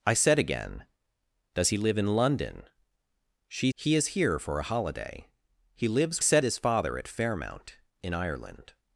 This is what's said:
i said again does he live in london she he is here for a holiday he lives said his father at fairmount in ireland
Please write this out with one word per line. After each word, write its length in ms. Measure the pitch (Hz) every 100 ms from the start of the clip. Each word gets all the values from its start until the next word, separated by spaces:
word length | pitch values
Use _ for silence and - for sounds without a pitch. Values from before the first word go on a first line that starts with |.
i 80 | -
said 260 | 117 - 151
again 460 | 92 62 50 50 - _ _ _ _ _ _
does 160 | - 90
he 80 | 104
live 200 | 110 107
in 180 | 101
london 480 | 107 127 139 62 50 - _ _ _ _ _ _ _ _
she 240 | - 131
he 220 | - 151 156
is 120 | 147
here 300 | 196 147 76
for 200 | - 73
a 60 |
holiday 640 | 76 117 90 62 - - - _ _ _ _
he 140 | _ 113
lives 360 | 117 160 165
said 260 | - 151
his 160 | 127 -
father 400 | 123 113 78 62
at 100 | -
fairmount 720 | - 117 95 55 - - - _ _
in 100 | 92
ireland 600 | 87 90 67 50 50 - _ _